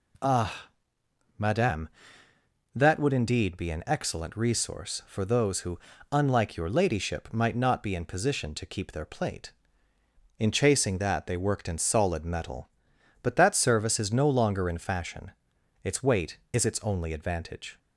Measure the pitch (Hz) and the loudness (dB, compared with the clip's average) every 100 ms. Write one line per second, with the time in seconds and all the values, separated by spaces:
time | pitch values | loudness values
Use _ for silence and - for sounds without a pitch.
0 | _ _ 135 127 107 - - _ _ _ | _ _ 2 2 2 -4 -16 _ _ _
1 | _ _ _ - 107 107 120 80 80 - | _ _ _ -2 0 2 2 0 -6 -12
2 | - - - _ _ _ _ 117 147 156 | -20 -20 -20 _ _ _ _ 4 4 4
3 | 143 131 113 120 95 87 85 80 - 147 | 2 2 2 2 2 -2 -6 -4 -2 -2
4 | - 82 82 - 117 113 - - - - | -2 -6 -8 -2 0 0 -4 -8 -10 -10
5 | - - 98 120 104 90 - 87 - - | -8 -6 0 2 2 -2 -6 -8 -12 -20
6 | - 143 143 123 104 - 82 131 190 104 | -2 0 4 4 2 -2 -2 2 2 0
7 | - - - 113 117 117 127 120 104 87 | -2 -6 -6 0 0 2 0 0 -2 -4
8 | 82 92 123 139 76 76 - - 87 - | -6 -4 -2 -2 -6 -10 -8 -8 -6 -8
9 | 76 - 165 - - _ _ _ _ _ | -10 -6 -6 -6 -16 _ _ _ _ _
10 | _ _ _ _ 110 - 147 143 - 92 | _ _ _ _ 0 4 6 6 2 0
11 | 101 82 - 90 98 101 - 82 - 117 | 0 0 -2 -2 0 -2 -4 -4 2 4
12 | 98 80 82 85 80 64 - _ _ _ | 4 0 -2 -4 -4 -10 -12 _ _ _
13 | _ _ 123 - 190 - - 113 110 - | _ _ -2 4 4 4 2 2 2 -2
14 | 101 123 147 127 110 98 90 85 - 92 | 0 2 2 4 2 2 -2 -2 -4 -4
15 | 85 - 87 _ _ _ _ _ 98 - | -4 -12 -16 _ _ _ _ _ -6 -2
16 | 135 107 78 - _ 117 110 - 107 95 | 2 2 0 -10 _ 0 0 -2 -2 -2
17 | 82 78 92 85 82 - - - _ | -2 -4 -4 -4 -6 -12 -14 -18 _